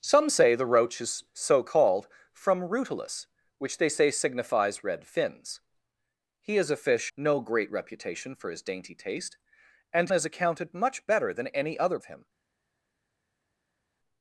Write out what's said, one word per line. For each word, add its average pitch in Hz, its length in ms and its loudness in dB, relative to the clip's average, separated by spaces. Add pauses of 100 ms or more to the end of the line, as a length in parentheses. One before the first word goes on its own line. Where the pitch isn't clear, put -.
Some 302 300 4
say 120 260 6
the 127 100 -2
Roach 120 360 4
is - 320 -8
so - 280 2
called 110 460 2 (240)
from 180 320 0
rutilus, 180 640 -6 (300)
which 135 200 -6
they 160 120 2
say 147 220 2
signifies 120 720 -2
red 90 220 -4
fins. - 540 -6 (800)
He 208 160 -6
is 165 160 2
a 139 60 0
fish - 380 0
no 143 240 0
great 110 300 -2
reputation 92 680 -8
for 95 140 -10
his 85 120 -12
dainty 92 320 -10
taste; 110 440 -8 (520)
and 170 220 2
is 165 140 2
accounted 170 480 -2
much 226 320 -4
better 165 260 0
than 120 160 -6
any 147 300 -4
other 170 200 0
of - 80 -12
him. - 180 -20 (2000)